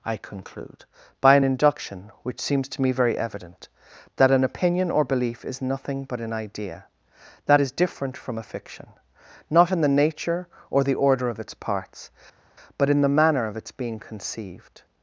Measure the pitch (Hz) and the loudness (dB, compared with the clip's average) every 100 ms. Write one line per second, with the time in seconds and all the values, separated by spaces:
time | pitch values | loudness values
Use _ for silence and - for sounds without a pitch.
0 | - 110 - 98 - - - - - _ | -6 -8 -8 -14 -12 -14 -14 -16 -20 _
1 | - _ 131 139 135 131 147 - - 95 | -20 _ 6 6 4 4 2 2 -12 -12
2 | 104 - 131 - - 139 127 - 131 127 | -16 -10 -10 -8 -2 -2 -2 -2 0 2
3 | 120 - 113 104 90 85 - _ _ - | 0 0 -4 -8 -14 -18 -20 _ _ -20
4 | - - 135 131 131 - 180 175 185 - | -20 2 4 6 2 2 0 2 0 0
5 | 139 131 120 117 - 127 131 135 - 139 | 0 0 0 -4 -10 -6 -4 -4 -4 -8
6 | 135 120 113 110 107 - 101 85 - _ | -6 -6 -4 -6 -6 -8 -8 -8 -16 _
7 | _ _ - - - 143 135 - 175 - | _ _ -20 -10 4 4 4 0 -2 0
8 | 135 123 - 113 110 104 - - - - | -8 -8 -8 -8 -8 -12 -12 -18 -20 -20
9 | _ _ - - _ 160 170 180 147 139 | _ _ -20 -20 _ 4 4 4 4 4
10 | 151 - - 170 180 - - 139 139 135 | 2 0 -4 -4 -6 -20 -2 0 2 2
11 | 139 131 123 113 107 - - 98 - - | 2 2 0 -4 -10 -10 -4 -4 -4 -20
12 | - _ - _ _ - - - 139 143 | -20 _ -20 _ _ -20 -20 -2 2 2
13 | 139 143 160 147 110 107 - - 123 110 | 4 4 2 2 -2 -6 -12 -8 -8 -8
14 | - 107 - - 98 92 - - _ _ | -10 -12 -10 -10 -10 -12 -20 -20 _ _